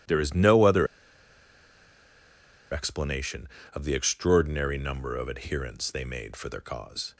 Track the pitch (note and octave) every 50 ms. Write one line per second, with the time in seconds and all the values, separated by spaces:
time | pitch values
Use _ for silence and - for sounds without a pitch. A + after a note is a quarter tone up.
0 | _ - E2 D#2 D2+ C#2+ D2 F2 F#2 G#2 A2 A2+ G#2+ G2+ F#2+ F#2+ C#2+ - _ _
1 | _ _ _ _ _ _ _ _ _ _ _ _ _ _ _ _ _ _ _ _
2 | _ _ _ - _ _ _ _ _ _ _ _ _ _ C#2 C#2+ - - - -
3 | D2+ C#2+ C#2 C2+ C2+ - - A#1 A#1+ - - - - - - - C#2+ D2 C#2 C2
4 | - - - - - F2+ F2+ F2 D#2+ D2+ D2+ D2 C#2+ C#2 C#2+ C#2 C#2 C#2 C2+ C2
5 | C2 C2 B1 B1+ B1+ C2 C2+ C2+ - - D2+ C#2 C2 A#1 - - - - - C2+
6 | C2 B1 B1+ A#1+ A1 G#1+ - - - - - - - - C2 A#1 G1+ - - -
7 | - - -